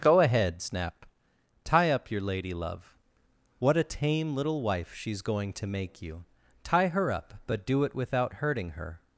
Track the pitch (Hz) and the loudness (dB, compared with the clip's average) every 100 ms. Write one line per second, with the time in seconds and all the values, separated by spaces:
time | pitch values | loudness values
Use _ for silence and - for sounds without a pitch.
0 | 151 180 147 117 95 85 - 92 87 _ | 8 6 6 4 2 -2 -8 -4 -4 _
1 | - _ _ _ _ _ - 165 175 135 | -20 _ _ _ _ _ 2 4 4 2
2 | - 104 98 95 92 87 82 90 - _ | 0 -4 -2 -4 -4 -6 -6 -8 -14 _
3 | _ _ _ _ _ _ 127 156 156 - | _ _ _ _ _ _ 2 2 0 -2
4 | 147 156 160 135 147 156 110 92 85 - | 0 0 -2 -2 -2 0 0 -2 -4 -8
5 | 113 101 - 104 101 - 101 98 95 - | -6 -4 -2 -2 -2 -6 -6 -4 -6 -8
6 | 85 80 85 _ _ _ - 170 185 175 | -12 -12 -16 _ _ _ 0 2 2 0
7 | 170 87 - - - 110 98 135 143 127 | 0 -2 -6 -16 -4 -4 0 0 0 -2
8 | 123 127 123 - 151 127 87 80 80 82 | -2 -2 -2 -4 -4 -2 -6 -8 -10 -10
9 | _ | _